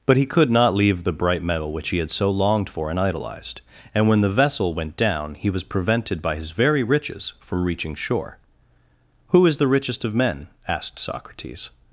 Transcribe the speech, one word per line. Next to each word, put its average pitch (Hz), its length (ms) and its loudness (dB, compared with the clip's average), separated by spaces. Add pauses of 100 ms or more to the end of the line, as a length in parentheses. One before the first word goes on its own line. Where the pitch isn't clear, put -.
But 127 120 4
he 135 80 2
could 143 240 2
not 117 240 4
leave 101 300 2
the 90 80 0
bright 87 320 0
metal 80 280 -2
which 78 180 -6
he 87 100 0
had 80 120 -2
so 101 200 0
longed 98 380 0
for 78 200 -6
and 87 100 -2
idolized, 82 600 -4 (320)
and 107 140 4
when 107 140 6
the 101 80 4
vessel 107 440 2
went 80 240 -6
down 76 380 0
he 104 160 -2
was 92 140 -2
prevented 98 580 -2
by 80 140 -2
his 80 160 -8
very 135 320 0
riches 143 580 -2
from 90 240 -2
reaching 82 300 -2
shore. - 440 -6 (920)
"Who 180 160 6
is 151 120 2
the 143 100 2
richest 135 380 0
of 107 100 -4
men?" 92 320 0 (200)
asked - 320 -6
Socrates. - 720 -10 (220)